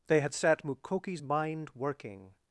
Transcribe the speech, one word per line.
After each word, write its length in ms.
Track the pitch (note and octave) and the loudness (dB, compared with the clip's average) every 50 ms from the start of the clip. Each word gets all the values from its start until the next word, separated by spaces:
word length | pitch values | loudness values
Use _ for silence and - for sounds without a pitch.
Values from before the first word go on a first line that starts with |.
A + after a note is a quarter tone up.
| _ | _
They 120 | - D#3+ D3+ | 4 4 4
had 140 | C#3+ D3 - | 4 2 -2
set 320 | - - E3 D#3 - - | 2 4 4 4 4 2
Mukoki's 580 | D3 C3 _ - - F#3+ F#3+ - G3+ F3+ D#3+ | -6 -6 _ -6 -4 -4 -4 -4 -6 -10 -10
mind 480 | D3 C3 D3 D3+ D#3 D#3 D#3+ D#3 D#3 C#3+ _ | -4 -2 -2 -2 -2 -4 -6 -8 -10 -12 _
working. 560 | A#2+ C3+ C#3+ C#3+ _ - A2+ G2 G2 F#2+ F#2+ F#2+ _ _ _ | -6 -4 -4 -4 _ -12 -16 -14 -16 -18 -20 _ _ _ _